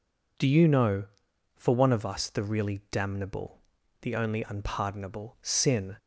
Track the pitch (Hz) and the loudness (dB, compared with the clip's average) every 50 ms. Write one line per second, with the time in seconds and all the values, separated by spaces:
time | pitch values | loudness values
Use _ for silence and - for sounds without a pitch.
0 | _ _ _ _ _ _ _ _ 143 135 143 160 170 160 143 131 120 107 98 98 | _ _ _ _ _ _ _ _ 0 4 6 6 6 6 6 4 4 2 2 -2
1 | 98 - _ _ _ _ _ _ _ _ _ _ - - 123 120 135 135 123 107 | -4 -10 _ _ _ _ _ _ _ _ _ _ 0 2 4 4 4 4 4 2
2 | 104 98 98 - - - _ 120 104 101 110 107 101 101 101 101 _ _ - 107 | 0 -6 -6 -6 -8 -6 _ -6 -4 -2 -2 -2 -2 -2 -4 -8 _ _ -4 -4
3 | 98 98 98 98 98 98 - 98 95 - - _ _ _ _ _ _ _ _ _ | -2 -2 -4 -6 -6 -6 -8 -10 -10 -10 -14 _ _ _ _ _ _ _ _ _
4 | - 123 113 113 113 110 107 110 113 - 110 101 101 - - - 104 101 101 104 | -8 -6 -4 -2 -2 -2 -2 -4 -6 -6 -8 -8 -6 -6 -4 -4 -4 -4 -4 -8
5 | 98 95 104 107 104 117 _ _ - - - - - 151 127 107 95 95 98 - | -10 -10 -10 -12 -14 -14 _ _ -10 -6 -4 0 2 2 0 0 -4 -8 -12 -16
6 | _ | _